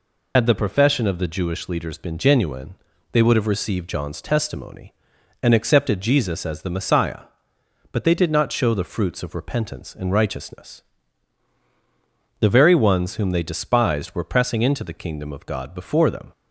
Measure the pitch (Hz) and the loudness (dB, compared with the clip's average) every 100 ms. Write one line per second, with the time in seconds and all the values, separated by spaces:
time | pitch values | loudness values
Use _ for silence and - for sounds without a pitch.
0 | _ _ _ 131 117 107 101 - 143 - | _ _ _ 0 0 0 0 2 2 2
1 | 107 87 87 92 85 82 - 85 82 78 | -2 -2 -4 -2 -2 -2 -4 -6 -6 -8
2 | 87 82 135 139 82 65 76 - _ _ | -8 0 2 4 2 -4 -10 -16 _ _
3 | _ 117 113 113 107 101 - 92 85 78 | _ 2 4 4 2 -2 -2 -4 -2 -6
4 | 73 73 - 151 - 78 52 50 - _ | -6 -8 -2 -2 -2 -8 -10 -16 -20 _
5 | _ _ _ _ 120 113 - 143 - 98 | _ _ _ _ 2 2 4 2 4 -2
6 | 101 143 98 82 80 78 92 90 - 143 | 2 0 0 -4 -4 -6 -4 -4 0 0
7 | 87 - - _ _ _ _ _ _ 117 | 0 -6 -18 _ _ _ _ _ _ -2
8 | 165 170 175 151 147 - 120 104 87 - | 0 2 2 2 0 0 0 0 -2 -2
9 | 95 - 85 85 - 120 110 65 - - | -2 -2 -8 -8 -4 -4 -4 -8 -12 -6
10 | 92 101 107 - - - - - _ _ | 0 2 0 -2 -12 -18 -20 -20 _ _
11 | _ _ _ _ _ _ _ _ _ _ | _ _ _ _ _ _ _ _ _ _
12 | _ _ _ _ 107 117 160 170 107 92 | _ _ _ _ 4 6 6 6 4 2
13 | 90 - 98 90 82 82 - 120 110 73 | 0 -2 0 0 -2 -8 -2 0 2 -2
14 | - - - 127 127 113 123 143 87 80 | -4 -8 -2 0 0 0 0 0 -6 -8
15 | 85 76 73 71 - 67 65 90 - 151 | -8 -6 -8 -10 -8 -8 -8 -12 -2 2
16 | 143 71 - _ _ | 2 0 -14 _ _